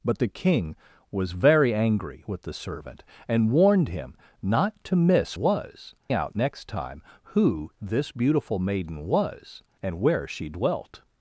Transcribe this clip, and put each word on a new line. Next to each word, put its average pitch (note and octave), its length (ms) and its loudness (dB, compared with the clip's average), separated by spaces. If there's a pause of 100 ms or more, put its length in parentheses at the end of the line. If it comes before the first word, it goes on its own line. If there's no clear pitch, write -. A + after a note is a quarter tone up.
But A#2 140 0
the A#2+ 100 0
King A2+ 480 0 (360)
was F#2 220 -2
very C3 400 4
angry G#2 520 0
with F#2+ 180 -8
the D#2 100 -8
servant, - 500 -12 (240)
and A2+ 240 2
warned F3+ 380 4
him D2 260 -8 (260)
not B2 320 0 (120)
to F#3+ 100 0
miss E3+ 420 4
was - 560 -4 (180)
out E2 240 -2
next - 320 -4
time D2 340 -8 (220)
who G#2 460 0 (100)
this G#2+ 320 -4
beautiful B2+ 460 0
maiden F2+ 480 -4
was, - 560 -4 (200)
and F2 180 -6
where A2 280 0
she - 200 -8
dwelt. E2+ 540 -6 (180)